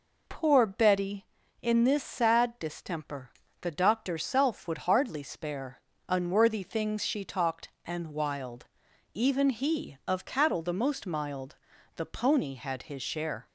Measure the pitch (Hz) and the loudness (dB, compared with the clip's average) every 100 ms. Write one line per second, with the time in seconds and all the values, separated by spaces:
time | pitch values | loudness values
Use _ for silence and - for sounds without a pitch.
0 | _ _ _ - 311 277 214 - 220 202 | _ _ _ -2 4 6 4 4 4 4
1 | 196 202 _ _ _ _ - 233 240 285 | 0 -6 _ _ _ _ 0 4 4 2
2 | - - 226 233 240 - 156 - - 165 | -2 0 4 4 2 -2 -8 -8 -8 -8
3 | - 139 123 _ _ _ 175 147 185 220 | -6 -10 -10 _ _ _ -6 2 2 2
4 | - 165 - 269 277 - - 160 - 214 | -2 -6 0 2 2 0 -6 -4 2 2
5 | 262 151 143 - 151 143 131 - _ _ | 2 -4 -10 -8 -6 -4 -8 -12 _ _
6 | - 185 175 196 226 208 180 220 214 208 | -2 -2 2 4 4 2 -4 -4 -2 -2
7 | - 214 196 202 170 - - _ - 175 | -4 -6 -6 0 0 -2 -18 _ -8 -6
8 | 165 147 147 143 127 123 - _ _ _ | -6 -2 -2 -2 -6 -10 -18 _ _ _
9 | _ - 254 262 277 226 285 302 147 139 | _ -2 0 4 2 2 -2 -2 -4 -10
10 | - 185 - - 311 175 165 180 262 277 | -4 -4 -2 0 2 2 -2 0 -2 -2
11 | 190 156 147 139 135 - _ - _ - | -4 -4 -4 -6 -10 -14 _ -20 _ -10
12 | - - 247 302 143 131 139 127 - 139 | -10 -2 2 2 0 -6 -6 -6 -6 -8
13 | - 151 160 113 - | -6 -4 -4 -6 -8